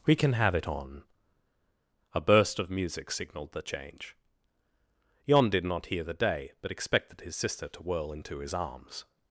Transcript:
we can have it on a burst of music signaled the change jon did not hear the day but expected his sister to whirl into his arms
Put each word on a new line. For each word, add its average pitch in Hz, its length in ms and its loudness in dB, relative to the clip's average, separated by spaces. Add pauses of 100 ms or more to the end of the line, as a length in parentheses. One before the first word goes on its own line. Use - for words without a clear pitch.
we 156 100 6
can 143 180 2
have 110 220 2
it 82 120 0
on 71 360 -6 (1080)
a 85 80 0
burst 104 360 6
of 90 140 -4
music 92 400 -4
signaled 76 400 -8
the 80 100 -6
change - 560 -10 (1120)
jon 135 220 8
did 92 120 2
not 87 240 -2
hear 85 160 -2
the 82 100 -6
day 80 460 -2
but - 120 -6
expected - 500 -2
his 82 140 -12
sister - 320 -4
to - 160 -16
whirl 82 280 -2
into 76 280 -10
his 71 140 -8
arms 76 520 -8 (240)